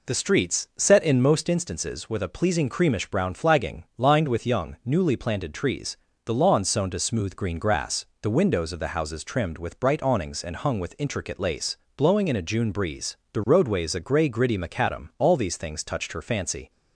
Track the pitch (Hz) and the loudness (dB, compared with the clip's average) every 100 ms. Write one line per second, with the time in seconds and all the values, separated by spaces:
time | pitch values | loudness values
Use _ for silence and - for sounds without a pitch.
0 | - 123 - 190 87 - - - - 202 | -4 -4 4 4 4 -4 -6 -4 6 6
1 | 160 131 131 151 - 175 - 82 76 64 | 8 4 6 4 2 -2 -2 -6 -6 -8
2 | - 110 92 - 180 170 135 - 175 98 | -6 -4 -4 0 0 2 0 2 2 2
3 | - 98 92 87 160 156 87 60 - - | -2 -2 -2 0 2 2 0 -8 -16 0
4 | 131 151 156 117 117 117 69 71 123 160 | 4 4 4 0 2 0 -2 -8 -2 0
5 | 180 110 120 104 85 - 139 80 - - | 2 0 -2 -2 -4 -2 -2 -2 -6 -12
6 | _ _ - 117 180 139 95 110 95 90 | _ _ -4 2 4 4 2 0 -2 -2
7 | - 117 98 - 92 82 107 85 58 - | -2 0 -2 -2 -4 0 2 0 0 -8
8 | - _ 104 120 196 98 80 85 80 85 | -8 _ -2 2 2 2 -2 -4 -4 -4
9 | 76 78 - 131 95 78 85 - 127 151 | -4 -8 -6 -4 -4 -4 -10 -2 -2 0
10 | 135 117 73 71 87 90 147 113 85 - | 0 0 -2 -8 -10 -4 -4 -2 -6 -6
11 | 143 101 - 73 92 73 - - _ - | -6 -4 -8 -4 -2 -2 -6 -10 _ 0
12 | 147 208 190 113 85 110 117 98 92 67 | 2 4 2 -2 0 -2 0 0 -2 -4
13 | - - _ 117 104 170 131 95 80 92 | -10 -12 _ -4 4 4 4 0 0 -4
14 | 82 143 156 110 127 101 85 - 113 65 | 0 2 2 0 0 0 -4 -2 -2 -2
15 | 82 _ 147 170 95 - 80 78 - 87 | -12 _ 2 2 0 -4 -8 -8 -6 -6
16 | - 82 - 113 87 71 - _ _ | -6 -10 -4 -4 -4 -8 -12 _ _